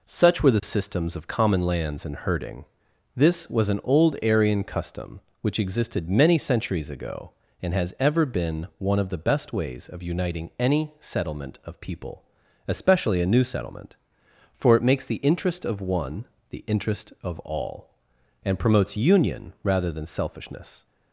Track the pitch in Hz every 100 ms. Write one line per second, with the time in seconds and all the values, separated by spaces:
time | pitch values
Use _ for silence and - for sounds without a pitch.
0 | _ - 175 - 143 107 - 107 - 92
1 | 85 82 - - 110 92 90 87 80 73
2 | - 71 - 85 58 57 - _ _ _
3 | _ 120 151 175 - 117 101 101 - 143
4 | 165 - 110 110 107 104 95 92 - -
5 | 50 92 _ _ 107 - 95 101 117 95
6 | 82 101 160 165 - 120 - 85 76 69
7 | 58 50 - _ _ _ 90 90 90 -
8 | 135 160 147 98 85 78 85 _ 95 101
9 | 95 90 110 143 - 107 76 62 - 87
10 | 87 87 90 80 82 - 127 151 151 _
11 | - 107 82 73 67 - - - - 85
12 | - - _ _ _ _ - - - 185
13 | 123 92 87 120 127 69 57 50 50 -
14 | _ _ _ _ _ _ 127 113 123 135
15 | - 107 139 175 - - - 101 92 90
16 | 69 82 - _ _ 110 - 107 110 101
17 | - - 90 82 - 78 53 50 - _
18 | _ _ _ _ 101 92 113 107 95 104
19 | 131 196 110 58 50 - 101 95 87 78
20 | 78 - 80 69 - - - - _ _
21 | _